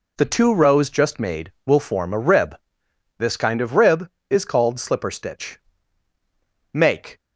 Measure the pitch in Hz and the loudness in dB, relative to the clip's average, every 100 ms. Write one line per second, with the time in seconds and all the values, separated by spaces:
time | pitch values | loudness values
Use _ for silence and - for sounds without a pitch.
0 | _ - 143 - 240 208 147 143 143 - | _ -4 -2 2 2 4 4 4 2 0
1 | 147 - 101 80 82 _ - 143 - 98 | -2 -2 -6 -6 -10 _ 0 0 0 -6
2 | 87 107 131 185 78 - _ _ _ _ | -4 -4 2 2 0 -8 _ _ _ _
3 | _ _ 117 - 113 117 120 143 226 165 | _ _ -6 -2 -4 -2 -2 2 4 2
4 | 170 _ _ 135 - 127 117 123 - 123 | -4 _ _ -4 0 0 0 -4 -6 -6
5 | 104 - 90 73 - - _ _ _ _ | -6 -8 -14 -12 -16 -18 _ _ _ _
6 | _ _ _ _ _ _ _ 147 160 90 | _ _ _ _ _ _ _ 2 2 2
7 | - - _ | -10 -20 _